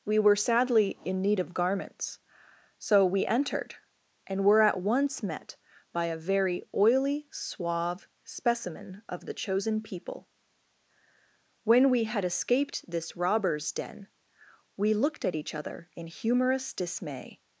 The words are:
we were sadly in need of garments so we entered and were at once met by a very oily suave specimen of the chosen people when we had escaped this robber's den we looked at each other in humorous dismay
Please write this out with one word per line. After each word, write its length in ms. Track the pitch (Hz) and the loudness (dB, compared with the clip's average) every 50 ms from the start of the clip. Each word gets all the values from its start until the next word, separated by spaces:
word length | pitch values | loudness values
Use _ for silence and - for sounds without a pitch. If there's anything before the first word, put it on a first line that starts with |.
| _ | _
we 140 | - 214 214 | 2 2 4
were 160 | 196 208 208 | 6 6 4
sadly 600 | 202 - - 226 233 254 247 240 220 208 196 - - - | 4 2 2 2 2 2 4 4 4 4 2 -2 -6 -6
in 160 | - 190 190 | -4 -2 0
need 180 | 190 202 208 190 | 2 2 2 2
of 140 | 175 170 170 | 0 -2 -2
garments 640 | - 175 180 202 185 156 - - - - - - _ _ _ _ - - - - _ _ _ _ _ | -2 0 0 0 -2 -4 -8 -10 -10 -10 -10 -10 _ _ _ _ -20 -20 -20 -20 _ _ _ _ _
so 260 | - - 214 202 196 | 0 4 6 6 6
we 200 | 180 180 196 - | 6 4 2 2
entered 500 | - 220 254 285 - - - - - - - _ _ _ _ _ _ _ _ _ | 2 2 0 0 0 -2 -4 -4 -6 -14 -20 _ _ _ _ _ _ _ _ _
and 200 | - 190 190 196 | -6 -2 2 4
were 160 | 202 208 220 | 6 6 6
at 200 | 214 214 - - | 6 4 2 0
once 400 | 180 202 233 269 285 269 - - | 0 0 2 2 0 -2 -2 -4
met 360 | - 185 156 - - - - _ _ _ _ - _ _ - | -6 -6 -6 -6 -10 -14 -20 _ _ _ _ -20 _ _ -4
by 120 | 170 170 | -2 -2
a 120 | 170 165 | -2 -4
very 460 | 165 160 175 196 196 196 185 180 - - _ - | -4 -2 0 0 2 2 0 -2 -4 -6 _ 2
oily 540 | 180 202 220 254 269 269 277 285 294 294 _ | 4 4 6 6 4 2 0 -2 -2 -6 _
suave 800 | - - - - - - 175 170 170 170 170 175 180 190 - _ _ _ _ | -14 -12 -10 -10 -8 -4 -2 -2 0 0 0 -2 -4 -6 -10 _ _ _ _
specimen 760 | - - - _ 240 240 233 - 180 160 - - - 185 196 _ - | -16 -16 -2 _ 0 0 0 -4 -8 -8 -8 -10 -12 -14 -14 _ -10
of 160 | 180 170 - | -10 -8 -8
the 80 | - - | -8 -8
chosen 480 | - - 214 190 196 196 220 220 214 | -8 -4 -2 -2 -2 0 0 -2 -2
people 460 | 214 - - 175 _ - - - - _ _ _ _ _ _ _ _ _ _ _ _ _ _ _ _ _ _ _ _ _ _ _ _ _ _ _ _ | -4 -6 -10 -8 _ -10 -10 -10 -14 _ _ _ _ _ _ _ _ _ _ _ _ _ _ _ _ _ _ _ _ _ _ _ _ _ _ _ _
when 260 | 214 226 247 269 277 | 4 6 6 6 4
we 160 | 247 240 226 | 4 2 0
had 200 | 220 220 220 185 | 0 -2 -2 -2
escaped 640 | 180 - - - - 247 269 285 277 - - - - | -2 -4 -4 0 0 2 2 2 -2 -6 -12 -10 -6
this 260 | 170 170 160 - - | -6 -6 -6 -6 -6
robber's 560 | 170 175 180 208 233 196 180 151 151 151 - | -2 -2 0 0 0 0 0 -2 -2 -6 -6
den 360 | - - 135 - - - 196 _ _ _ _ _ _ _ - - - _ _ _ _ | -6 -6 -8 -8 -10 -14 -16 _ _ _ _ _ _ _ -20 -20 -20 _ _ _ _
we 160 | - 202 214 214 | -2 0 2 2
looked 320 | 208 240 311 302 - - | 2 2 0 0 -2 -4
at 100 | 190 165 | -2 -2
each 180 | 156 147 - - | -4 -6 -6 -8
other 360 | 156 - - - - 170 _ _ | -6 -6 -6 -8 -10 -12 _ _
in 120 | 170 170 | -10 -10
humorous 680 | 165 - - - 220 247 247 254 254 262 262 262 - - | -10 -10 -4 0 0 2 2 2 2 0 0 -4 -8 -6
dismay 680 | - 180 165 - - 196 147 139 127 - - - _ _ _ _ _ | -6 -6 -6 -4 -8 -8 -8 -8 -8 -10 -12 -16 _ _ _ _ _